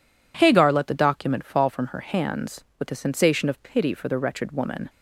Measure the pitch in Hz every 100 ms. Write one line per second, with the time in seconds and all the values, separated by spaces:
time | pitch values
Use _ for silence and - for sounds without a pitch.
0 | _ _ _ - 330 208 147 143 143 139
1 | 147 139 147 131 - 143 135 - 127 -
2 | - 190 135 - - - _ _ - 135
3 | 139 135 170 151 143 131 - 247 156 95
4 | 127 131 131 - 113 139 120 - - _